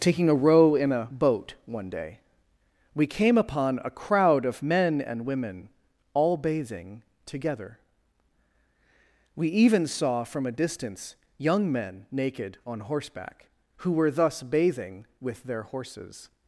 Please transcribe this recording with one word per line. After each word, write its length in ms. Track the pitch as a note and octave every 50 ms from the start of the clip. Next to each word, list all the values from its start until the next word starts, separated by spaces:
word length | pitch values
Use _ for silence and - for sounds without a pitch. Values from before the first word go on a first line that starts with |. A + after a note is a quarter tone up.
Taking 280 | - F3+ E3+ E3+ F3 D#3+
a 40 | D3
row 400 | C3+ C3+ D#3 D#3+ E3 D#3+ D#3 D3+
in 180 | C3 C#3+ C#3
a 180 | C3+ A#2+ A2 A#2
boat 440 | C3+ B2 D3+ C#3 A#2 G2+ - - - _ _
one 260 | - A#2 A2 F#2+ F#2
day, 300 | F#2 E2 D#2+ D#2 F#2 _ _ _ _ _ _ _ _ _ _ _ _ _ _ _ _
we 100 | D3+ D3+
came 320 | D3 - - G#3+ A3+ A#3+
upon 440 | A#3 G#3+ - C#3+ D3+ C3+ C3 C3 B2
a 80 | - B2+
crowd 540 | - - - - G#3 G3+ F#3+ E3+ D3+ C3+ A#2+
of 180 | B2 A#2+ -
men 380 | C#3+ D3 E3+ F#3 F3+ E3+ D#3 C#3+
and 240 | C3+ A#2 A#2+ A#2 A#2
women 460 | C3 C3+ C3 B2 G#2 F#2 F#2 F2 G#2+ _ _ _ _ _ _ _ _
all 240 | _ C#3+ D3+ E3+ F3+
bathing 680 | D3+ C#3 D#3+ D#3 D#3+ C#3+ A2+ A2 F2 F2 F#2 G#2 A2+ _ _ _ _ _
together. 560 | - - C3+ C3+ D#3+ C#3+ A2+ G2 G2+ A2 _ _ _ _ _ _ _ _ _ _ _ _ _ _ _ _ _ _ _ _ _ _ _ _ _ _ _ _ _ _ _ _
We 140 | C#3+ E3+ D#3+
even 400 | E3+ G#3+ A3+ B3 A3+ F#3+ E3 C#3+
saw 340 | - - D#3+ C3+ B2 A#2+
from 240 | A#2 - - D3+ C3
a 60 | B2
distance 640 | A#2 B2 D#3+ E3 - - C#3+ A2 G2 - - - - _ _ _ _
young 360 | _ C3+ D#3 F3 G#3 G#3 F3
men 340 | C3+ B2 G#2 F#2+ F#2 F#2+ G#2 _
naked 460 | C3+ C3+ C3+ C3+ B2+ - G#2+ G2 F#2+ - _
on 140 | A#2+ A#2 A2
horseback, 680 | G#2+ G#2+ D3+ D3 - - _ - F#2 - - _ - _ _ _ _ _ _ _
who 120 | - F#3
were 180 | E3+ D#3+ D#3+ D3+
thus 320 | C3+ D#3+ E3 D3+ - -
bathing 640 | C3 B2 C#3+ D3+ E3+ F3+ E3+ B2 G2 F#2 F#2+ F#2+ G#2+ _ _ _
with 240 | B2+ B2+ G#2+ -
their 200 | - B2 A#2+ A2
horses. 680 | G#2 - - C3 A#2+ - - G#2+ F#2 G2 G2 - - _ _ _ _